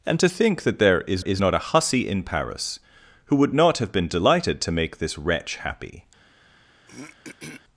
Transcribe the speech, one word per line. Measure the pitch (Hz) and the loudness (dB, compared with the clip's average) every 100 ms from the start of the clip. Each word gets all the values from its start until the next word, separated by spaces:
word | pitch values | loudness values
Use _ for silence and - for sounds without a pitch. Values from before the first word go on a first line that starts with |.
And | - 165 | -2 2
to | 180 | 2
think | - 226 170 | 2 0 2
that | - 104 | -2 4
there | 101 90 | 4 4
is | - 95 | 2 -4
is | 90 95 | -2 2
not | 95 | 2
a | 82 - | 2 2
hussy | 160 - 127 - | 0 2 -2 0
in | 98 | -4
Paris | - 82 60 - - - _ _ - _ _ | -4 -6 -6 -8 -10 -10 _ _ -20 _ _
who | 143 | 2
would | 143 | 4
not | 139 165 - | 4 4 2
have | 107 | -2
been | 98 85 | -2 -2
delighted | 87 107 175 85 71 | 2 2 2 0 -4
to | - | -2
make | 82 82 - | -2 -2 -4
this | 78 - | -8 -4
wretch | 73 82 - - | -2 -2 -4 -8
happy! | 73 - - - _ _ _ _ _ _ _ _ _ 123 147 _ - - - - _ | -8 -10 -14 -18 _ _ _ _ _ _ _ _ _ -18 -18 _ -20 -18 -18 -18 _